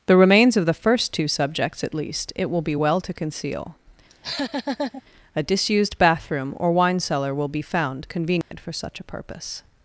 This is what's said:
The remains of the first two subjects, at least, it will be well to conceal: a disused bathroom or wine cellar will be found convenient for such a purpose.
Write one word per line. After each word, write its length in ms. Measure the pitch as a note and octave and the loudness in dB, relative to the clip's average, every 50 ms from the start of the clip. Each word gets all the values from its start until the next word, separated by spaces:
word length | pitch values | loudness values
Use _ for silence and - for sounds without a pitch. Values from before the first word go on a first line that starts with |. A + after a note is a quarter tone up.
| _ | _
The 100 | - F#3+ | 6 8
remains 400 | F#3 F#3 F#3 G3 G#3 A#3+ B3+ A3 | 8 8 8 8 8 8 6 6
of 80 | A3 E3+ | 4 2
the 80 | D#3+ D#3+ | 2 0
first 400 | - - A3 A#3+ A#3+ - - - | 2 2 2 2 2 0 -4 -2
two 140 | - D#3 | -2 -2
subjects, 560 | D3 - - D3 C#3 D#3+ D#3+ B2 C#3 - - - | -2 0 -2 -2 -2 0 -2 -4 -4 -4 -6 -8
at 100 | - - | -6 -4
least, 400 | D#3 D3 - - - - - - | -6 -6 -6 -8 -8 -10 -8 -6
it 160 | - F#3 C3+ | -4 -4 -2
will 120 | E3+ F3 | -2 -2
be 140 | D#3 E3+ D3 | -2 -2 -2
well 280 | D3 D3+ D3+ D#3+ F#3 | 0 2 2 2 0
to 100 | F3+ - | -2 -6
conceal: 680 | F3+ - E3+ D#3 D3 - - C#3+ - C#2+ - - D#3+ _ _ - - _ _ _ _ _ _ - - - C#4+ - - C4+ - C#4+ C4 - D4 B3 - C4+ _ _ - - - _ _ | -8 -6 -6 -6 -6 -6 -8 -6 -6 -6 -8 -12 -16 _ _ -20 -20 _ _ _ _ _ _ -10 -6 -6 -6 -4 -6 -6 -4 -4 -4 -4 -4 -6 -6 -12 _ _ -20 -20 -20 _ _
a 60 | D3+ | -6
disused 560 | D3 - F#3+ G3 - - G#3+ G#3 G#3 G3+ - - | -2 -2 -2 -2 0 0 2 2 2 0 2 4
bathroom 560 | F#3 E3+ E3 D#3+ - - E3 C#3 C3+ C#3 - | 4 4 4 2 -2 -4 -4 -4 -4 -6 -6
or 160 | - F3 F3 | -2 0 2
wine 280 | E3+ F3+ F3+ F3+ F3+ F3+ | 4 4 2 2 2 -2
cellar 340 | - - D#3+ C#3 C#3 C#3 C#3 | -2 -2 -2 -2 -2 -2 -2
will 160 | C#3+ D3 C#3+ | -4 -4 -4
be 100 | C#3+ D3+ | -4 -6
found 480 | D3 - - F3 D#3 C3+ C3+ C3 D#3 - | -6 -4 -2 -2 -2 -2 -4 -8 -12 -8
convenient 540 | - F3 E3 D#3 F3+ F3 - _ - D#3 | -6 -6 -2 0 0 -2 -2 _ -12 -14
for 100 | - E3+ | -12 -10
such 260 | D#3+ - - - - - | -10 -8 -10 -10 -12 -14
a 60 | - | -14
purpose. 580 | - - - - - - E3 - - - - _ _ _ _ | -12 -12 -12 -12 -12 -14 -14 -12 -14 -14 -14 _ _ _ _